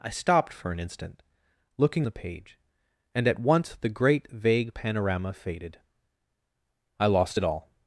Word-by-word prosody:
I - - -7
stopped - - +3
for 90 - -8
an 85 - -6
instant, 85 +1 -11 0.6
looking 150 +2 +2
the 115 - -3
page, 85 -4 -13 0.5
and 125 0 +1
at 115 - +3
once 160 +7 +3
the 115 - -3
great 135 +7 +2
vague 115 0 +1
panorama 100 -4 -3
faded. 85 -3 -10 1.2
I 105 - +4
lost 90 -3 +3
it - - +1
all. - - -4
110 Hz, 155 wpm, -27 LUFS, 90-125 Hz, 1.2 s, I